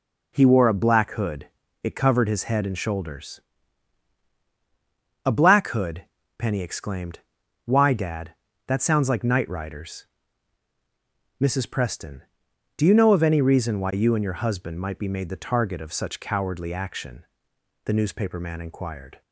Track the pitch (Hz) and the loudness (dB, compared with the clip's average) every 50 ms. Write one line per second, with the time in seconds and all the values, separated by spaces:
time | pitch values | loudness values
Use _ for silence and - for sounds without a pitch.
0 | _ _ _ _ _ _ _ - 135 127 127 127 123 113 107 95 101 117 117 113 | _ _ _ _ _ _ _ 4 6 8 8 8 6 4 4 2 2 4 4 4
1 | 107 - - - 104 85 76 69 - _ _ _ _ _ _ _ - 110 - - | 2 2 -2 -4 -4 -4 -4 -8 -12 _ _ _ _ _ _ _ -6 -6 -4 2
2 | 135 135 123 123 117 104 107 98 - - 117 107 104 101 95 - - 113 104 98 | 2 4 4 4 2 2 0 -2 -2 -2 -2 -2 -2 -2 -6 -4 -4 -4 -4 -4
3 | 85 78 71 71 - - - - _ _ _ _ _ _ _ _ _ _ _ _ | -6 -8 -10 -12 -14 -16 -18 -20 _ _ _ _ _ _ _ _ _ _ _ _
4 | _ _ _ _ _ _ _ _ _ _ _ _ _ _ _ _ _ _ _ _ | _ _ _ _ _ _ _ _ _ _ _ _ _ _ _ _ _ _ _ _
5 | _ _ _ _ _ 135 113 120 156 180 202 208 - - - 113 92 85 82 87 | _ _ _ _ _ -2 2 4 6 6 6 6 4 0 -4 -2 -2 -2 -4 -8
6 | - _ _ _ _ _ _ - 117 113 107 98 90 85 - - - 104 98 92 | -12 _ _ _ _ _ _ -6 -4 -2 -2 -2 -4 -6 -8 -8 -6 -6 -6 -4
7 | 90 87 85 - _ _ _ _ _ _ _ _ _ - 123 139 143 143 131 98 | -6 -8 -10 -14 _ _ _ _ _ _ _ _ _ 0 2 4 4 4 2 0
8 | 98 85 82 82 82 - _ _ _ _ _ _ _ - 131 135 - - 160 151 | -2 -6 -6 -8 -10 -12 _ _ _ _ _ _ _ -4 -2 -2 2 2 2 2
9 | 139 123 127 104 - 120 123 135 - - 90 82 78 78 76 73 80 - - - | 2 0 0 0 0 0 0 0 0 -2 -6 -8 -8 -8 -10 -12 -12 -14 -16 -18
10 | - _ _ _ _ _ _ _ _ _ _ _ _ _ _ _ _ _ _ _ | -20 _ _ _ _ _ _ _ _ _ _ _ _ _ _ _ _ _ _ _
11 | _ _ _ _ _ _ _ _ 139 135 - 139 120 - - 135 127 - - - | _ _ _ _ _ _ _ _ 0 0 0 -2 -4 -4 -2 -2 -2 -2 -2 -8
12 | - 76 69 65 _ _ _ _ _ _ _ _ _ _ _ - 147 175 208 226 | -10 -12 -12 -16 _ _ _ _ _ _ _ _ _ _ _ 2 4 6 6 6
13 | 226 226 208 165 160 156 156 151 135 135 135 131 110 120 107 98 95 95 98 98 | 6 6 6 4 4 2 4 4 4 4 4 4 2 0 -2 -2 -2 -2 0 2
14 | 110 117 117 107 104 95 87 - 117 117 104 90 - 85 82 85 92 98 95 _ | 2 2 2 0 -2 -4 -4 -2 -2 -4 -4 -4 -6 -8 -6 -4 -4 -6 -6 _
15 | 104 98 98 95 95 82 92 - - - 123 120 117 95 92 78 80 80 - - | -4 -4 -4 -4 -4 -6 -8 -10 -4 -2 0 0 0 -2 -4 -8 -8 -8 -6 -6
16 | - - - - - - 107 101 98 92 92 85 85 85 85 90 95 95 - - | -6 -6 -8 -12 -6 -4 -2 -2 -2 -4 -4 -6 -6 -6 -6 -6 -6 -8 -10 -12
17 | - 65 60 - - _ _ _ _ _ _ _ _ _ _ _ _ - 107 110 | -12 -12 -14 -16 -20 _ _ _ _ _ _ _ _ _ _ _ _ -2 0 0
18 | 107 101 - - 107 90 - 87 87 85 85 82 85 82 - - 92 82 78 71 | 0 -2 -4 -6 -6 -6 -6 -8 -8 -8 -8 -8 -10 -12 -10 -8 -10 -8 -8 -12
19 | 67 71 - _ _ _ | -16 -20 -20 _ _ _